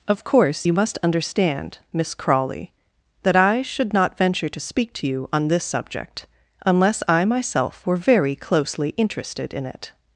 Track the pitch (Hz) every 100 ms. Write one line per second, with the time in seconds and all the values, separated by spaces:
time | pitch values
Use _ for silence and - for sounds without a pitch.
0 | - 208 - 262 151 151 170 170 220 -
1 | 170 165 160 - 180 143 160 - _ 165
2 | 160 - - 135 131 - 175 _ _ _
3 | _ _ 190 185 190 233 262 - 226 202
4 | 185 - 185 185 156 - - - 233 -
5 | 139 131 131 151 151 170 - 123 - -
6 | - - - _ _ _ 196 180 190 226
7 | - 165 196 247 247 147 123 - - 180
8 | 214 226 139 139 - 165 143 - 147 -
9 | 214 - - - 135 143 131 - - _
10 | _